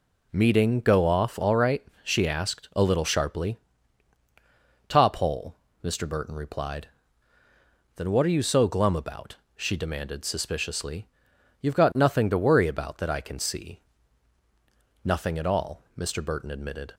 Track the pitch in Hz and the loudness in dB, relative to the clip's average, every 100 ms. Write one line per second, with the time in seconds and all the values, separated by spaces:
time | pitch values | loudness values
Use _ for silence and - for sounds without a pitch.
0 | _ _ _ 90 113 110 110 123 117 98 | _ _ _ 2 4 6 4 2 4 6
1 | 85 90 113 - 95 113 123 139 _ _ | 6 2 0 -2 0 2 2 -2 _ _
2 | - - 82 76 95 - - - 98 85 | -4 0 0 -2 -4 -8 -6 0 2 2
3 | 78 - 73 78 87 113 _ _ _ _ | 0 0 -2 -2 -6 -6 _ _ _ _
4 | _ _ _ _ _ _ _ _ _ 147 | _ _ _ _ _ _ _ _ _ 4
5 | 120 - 87 69 - - _ _ 87 - | 4 2 -2 -2 -8 -18 _ _ -8 -6
6 | 80 78 - 78 73 - 71 71 - _ | -4 -6 -6 -10 -8 -8 -6 -8 -12 _
7 | _ _ _ _ _ _ _ _ _ - | _ _ _ _ _ _ _ _ _ -8
8 | 90 107 160 165 120 139 107 92 104 85 | 0 2 4 2 2 4 4 4 2 2
9 | - - - - _ - - 87 80 73 | -4 -12 -16 -20 _ -10 -6 -4 -4 -6
10 | 69 71 - - - 80 - - 71 85 | -8 -8 -8 -6 -6 -6 -6 -6 -8 -10
11 | - _ _ _ _ _ 143 143 156 131 | -14 _ _ _ _ _ -4 4 4 6
12 | 143 - 104 92 107 151 82 71 - - | 4 4 2 2 4 4 2 -2 -8 -6
13 | 80 73 - 69 - - - - _ _ | -4 -4 -6 -8 -6 -8 -12 -18 _ _
14 | _ _ _ _ _ _ _ _ _ _ | _ _ _ _ _ _ _ _ _ _
15 | 92 98 - 80 82 95 - - _ - | -2 0 -2 -4 0 0 -2 -14 _ -8
16 | 85 - 78 78 71 71 71 67 69 | -6 -6 -6 -6 -8 -10 -10 -10 -12